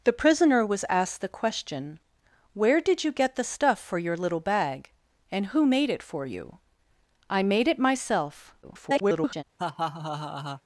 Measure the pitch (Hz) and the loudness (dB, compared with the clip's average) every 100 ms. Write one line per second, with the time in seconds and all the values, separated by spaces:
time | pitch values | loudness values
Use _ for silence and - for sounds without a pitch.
0 | - 240 302 311 330 247 214 202 - 185 | 0 4 4 6 6 4 2 -2 0 0
1 | 185 - 190 - 220 - - 143 147 156 | 0 -4 -10 -4 -4 -4 -8 -8 -8 -14
2 | _ _ _ _ _ 196 214 311 330 349 | _ _ _ _ _ 0 4 4 2 0
3 | 311 - 262 - 240 - 285 233 - 175 | 0 0 -2 -2 -6 0 2 0 -4 -4
4 | 170 170 180 170 175 208 151 135 - _ | -2 -2 -2 -2 0 0 0 -4 -14 _
5 | _ _ _ 196 196 302 285 262 285 190 | _ _ _ -6 -2 2 4 4 0 -4
6 | - 156 135 90 - - _ _ _ _ | -6 -8 -8 -10 -12 -18 _ _ _ _
7 | _ _ _ 196 196 208 247 - 262 262 | _ _ _ 0 2 4 2 2 0 0
8 | - 202 147 - - _ - - - 156 | 0 -2 -2 -8 -20 _ -20 -16 -2 0
9 | 196 160 160 160 139 _ 175 143 160 160 | 2 2 0 -4 -12 _ -8 -4 -6 -6
10 | 156 151 151 143 143 139 | -8 -8 -8 -10 -10 -12